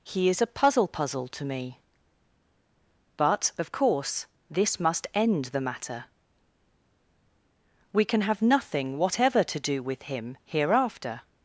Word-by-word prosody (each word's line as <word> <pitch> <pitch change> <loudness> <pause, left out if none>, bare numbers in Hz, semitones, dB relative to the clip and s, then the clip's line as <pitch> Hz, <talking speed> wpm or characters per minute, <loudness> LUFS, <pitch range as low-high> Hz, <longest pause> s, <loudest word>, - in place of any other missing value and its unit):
He 185 -2 +1
is 185 +3 0
a 235 - +4
puzzle 245 -2 +4
puzzle 135 -6 -4
to 140 - -8
me. 130 -1 -7 1.4
But, - - +3
of - - -5
course, 200 - 0 0.2
this 190 +4 +1
must 165 -1 +1
end 205 - +2
the 135 +2 -4
matter. 125 -2 -6 1.9
We 215 +1 +4
can 225 -1 +1
have 215 +1 -1
nothing 145 - +2
whatever 225 +7 +4
to 155 -4 -4
do 140 -2 -2
with 130 0 -6
him 130 -2 -7
hereafter." 215 - 0
165 Hz, 130 wpm, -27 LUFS, 135-220 Hz, 1.9 s, a